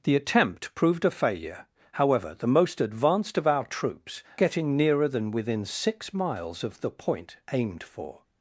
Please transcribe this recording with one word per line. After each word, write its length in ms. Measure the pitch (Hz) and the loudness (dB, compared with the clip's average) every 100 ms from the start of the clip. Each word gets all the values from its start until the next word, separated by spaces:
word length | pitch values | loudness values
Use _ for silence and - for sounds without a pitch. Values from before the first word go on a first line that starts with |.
The 120 | - | 2
attempt 580 | 139 - 233 135 85 - | 0 4 2 2 -2 -14
proved 320 | - 170 175 | 0 0 2
a 60 | 180 | 0
failure, 560 | - 123 90 80 92 - _ _ | 0 -2 -2 -8 -12 -18 _ _
however, 400 | - 143 123 80 | 0 4 4 0
the 140 | 80 117 | -4 2
most 340 | 143 180 - | 4 4 0
advanced 560 | 113 110 147 190 208 - | -4 2 2 2 0 0
of 80 | |
our 200 | 151 143 | 2 0
troops 580 | 123 - 131 82 - - - - | -2 -4 -4 -6 -14 -16 -16 0
getting 400 | 175 175 151 143 | 0 2 0 2
nearer 320 | 151 143 147 | 4 4 2
than 240 | 123 107 | 0 -2
within 320 | 113 110 110 | -2 -2 -2
six 480 | 101 - 220 220 - | -4 -2 -2 -4 -8
miles 520 | 190 185 104 85 85 | -4 -4 -4 -6 -6
of 160 | 117 - | -8 -6
the 100 | 117 | -8
point 480 | - - 101 90 - - | -4 -4 -4 -6 -20 -6
aimed 300 | 131 113 82 | -2 -2 -6
for. 400 | - - 76 - _ _ | -14 -12 -12 -12 _ _